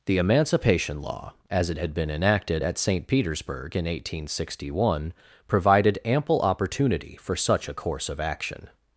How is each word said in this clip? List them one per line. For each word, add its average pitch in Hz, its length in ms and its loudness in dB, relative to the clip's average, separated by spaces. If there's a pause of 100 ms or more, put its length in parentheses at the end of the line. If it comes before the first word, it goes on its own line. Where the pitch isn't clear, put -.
The 95 100 4
Emancipation 95 800 2
Law, - 340 -10 (180)
as 87 180 2
it 80 80 -4
had 78 160 -4
been 78 160 -2
enacted 82 540 0
at 82 160 -2
Saint 92 280 0
Petersburg 80 680 -4
in 85 100 -2
eighteen 82 420 -6
sixty - 460 -8
one, 85 380 0 (340)
provided 101 600 6
ample 147 340 2
opportunity 95 800 0
for 92 160 -4
such - 320 0
a - 60 -8
course - 340 -6
of 76 120 -6
action. - 500 -6 (260)